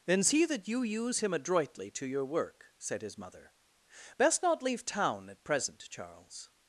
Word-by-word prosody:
"Then 185 +3 +4
see 300 - +7
that 285 - -4
you 240 +4 -1
use 230 +1 -1
him 210 -5 0
adroitly 160 - -1
to 135 - -6
your 135 +1 -2
work," 475 - -5
said - - -5
his - - -10
mother. - - -17 0.6
"Best 320 +2 +5
not 330 -7 +2
leave 250 -3 -2
town 100 - -1
at 100 - -20
present, - - -2
Charles." - - -14
215 Hz, 180 wpm, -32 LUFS, -, 0.6 s, see